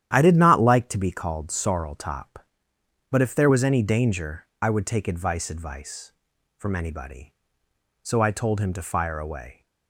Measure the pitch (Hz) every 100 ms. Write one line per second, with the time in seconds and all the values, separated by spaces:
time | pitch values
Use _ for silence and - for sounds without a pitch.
0 | _ 127 165 170 170 151 117 123 - 101
1 | 92 - 87 78 78 - 107 90 78 73
2 | 82 69 - - _ _ _ _ _ _
3 | _ 131 127 - 147 131 135 135 104 113
4 | 123 90 78 80 _ _ 110 107 95 117
5 | 95 85 90 85 - 82 82 69 - -
6 | - _ _ _ _ _ 104 92 82 76
7 | 65 64 69 _ _ _ _ _ _ _
8 | - 117 107 104 113 104 98 90 - 87
9 | 85 78 78 73 60 _ _ _